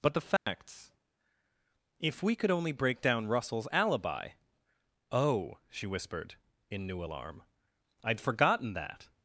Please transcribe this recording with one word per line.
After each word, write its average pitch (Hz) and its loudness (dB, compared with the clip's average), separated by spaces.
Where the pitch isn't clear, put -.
"But 143 2
the - 2
facts - -4
if 156 -2
we 214 2
could 214 0
only 170 2
break 127 0
down 117 2
Russell's 117 0
alibi!" 113 0
"Oh!" 117 0
she - -8
whispered, 87 -6
in 98 -6
new 90 -4
alarm. 78 -8
"I'd 113 2
forgotten 131 4
that!" - -10